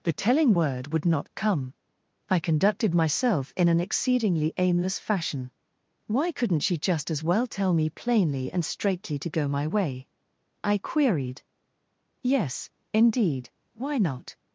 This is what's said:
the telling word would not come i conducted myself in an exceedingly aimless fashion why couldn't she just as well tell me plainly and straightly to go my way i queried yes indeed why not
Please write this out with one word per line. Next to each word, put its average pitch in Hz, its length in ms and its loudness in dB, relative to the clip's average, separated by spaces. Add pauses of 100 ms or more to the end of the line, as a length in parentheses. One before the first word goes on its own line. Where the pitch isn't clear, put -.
the 160 100 -2
telling 262 420 4
word 143 400 0
would 160 120 0
not 165 300 0
come 151 380 -2 (580)
i 180 80 2
conducted 170 560 2
myself 165 640 0
in 175 100 4
an 170 140 4
exceedingly 185 760 0
aimless 180 420 0
fashion 147 500 -4 (560)
why 330 260 -2
couldn't 175 280 0
she 170 180 -2
just 160 320 -2
as 151 140 -4
well 196 240 0
tell 196 260 0
me 156 160 2
plainly 151 640 0
and 175 120 -2
straightly 185 540 -4
to 156 120 -4
go 151 180 0
my 143 200 -2
way 156 420 -2 (560)
i 208 140 0
queried 160 680 0 (760)
yes 247 480 -2 (220)
indeed 214 580 2 (240)
why 277 240 -4
not 143 380 -2 (180)